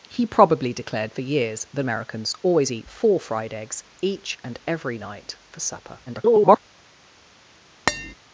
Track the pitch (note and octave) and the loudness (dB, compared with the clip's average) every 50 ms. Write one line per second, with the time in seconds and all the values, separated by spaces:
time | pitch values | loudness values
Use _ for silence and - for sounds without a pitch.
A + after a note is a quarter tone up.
0 | - - - - A#3+ A3 - - G#3 E3 D#3+ - C#3 B2 A#2+ - - - - A2 | -20 -8 -2 -2 -2 0 6 6 6 6 6 0 0 -4 -4 -6 -8 -6 -4 -4
1 | A2 A2 - - C3 C3 D3 C#3+ A#2+ A2+ A2 A2 - - - C#3+ C3+ B2+ A2+ A2 | -4 -4 -6 -8 -4 -2 0 0 0 -2 -4 -8 -12 -8 -6 -4 -2 -2 -2 -4
2 | A2+ - - A2 G#2+ - - - - F#3 F3 D#3+ C#3 B2+ B2 A2+ - - - - | -6 -8 -10 -8 -6 -8 -8 -2 0 2 4 4 2 2 -2 -6 -10 -14 -8 0
3 | - A3 G3 E3 - - A2+ A2 A2+ A2+ A2 G#2+ A2 A2+ - - - - - - | 2 2 2 2 0 -4 -6 -6 -6 -6 -10 -10 -10 -10 -12 -14 -14 -18 -8 -4
4 | - F#3+ G3 F3 - - - - - B2 A#2 - - - E3+ D#3 - C3+ A#2+ A2 | -2 -2 -2 -4 -8 -12 -12 -10 -10 -12 -12 -8 -6 -6 -6 -4 -4 -6 -6 -6
5 | G#2 G2+ G#2 G2 - - - - _ _ - E3 - - - - - - - - | -10 -12 -14 -14 -14 -16 -18 -18 _ _ -12 -8 -8 -8 -8 -10 -16 -18 -20 -16
6 | - B3 A#3 - - A3+ A#3 G#3+ G#3 - G#3 - _ _ _ _ _ - _ _ | -14 -12 -10 0 2 4 6 6 8 8 8 8 _ _ _ _ _ -20 _ _
7 | _ _ _ _ _ _ _ _ _ _ - - _ _ - _ - - - A#5+ | _ _ _ _ _ _ _ _ _ _ -20 -20 _ _ -20 _ -6 -6 -6 -6
8 | A#5 A#5 A#5 _ _ _ | -14 -16 -18 _ _ _